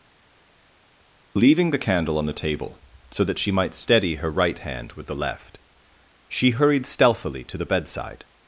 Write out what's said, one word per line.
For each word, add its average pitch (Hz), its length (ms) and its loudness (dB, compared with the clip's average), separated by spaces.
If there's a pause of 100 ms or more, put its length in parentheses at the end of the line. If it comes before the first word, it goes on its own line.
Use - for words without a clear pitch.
(1400)
Leaving 151 360 6
the 131 80 0
candle 82 360 0
on 76 100 0
the 76 140 -4
table, 76 400 -4 (300)
so - 140 0
that 90 160 -2
she 104 100 -2
might 95 240 0
steady 98 420 2
her 80 140 -4
right 87 300 0
hand 62 320 -10
with 71 160 -14
the 76 80 -6
left, 69 420 -8 (680)
she 127 240 2
hurried 139 340 2
stealthily 80 560 2
to - 160 -12
the 82 80 -4
bedside. - 580 -4 (240)